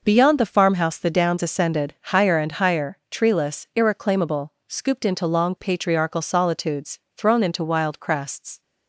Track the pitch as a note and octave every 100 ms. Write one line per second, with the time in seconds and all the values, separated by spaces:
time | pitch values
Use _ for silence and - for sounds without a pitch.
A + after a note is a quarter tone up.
0 | - G#3+ C#4 D4 A3+ - F#3+ F#3 E3 -
1 | F3 E3 F3 F3 E3 - E3+ D#3 D3 _
2 | - F#3+ G3+ E3 D#3 D3 F#3+ E3 C#3+ -
3 | _ - A3+ F#3 D3 - - - A3+ G3+
4 | G#3 G3 D#3+ D3+ C#3+ _ _ - - C4
5 | G#3 F#3 E3+ E3 F3 F#3 - F3+ - E3
6 | D#3 E3 D#3+ F3+ F3+ D#3+ E3 D3 D#3 -
7 | _ - G#3+ A#3 F#3 E3+ D#3+ D#3+ D#3 D3
8 | - D3+ C#3 - - - _ _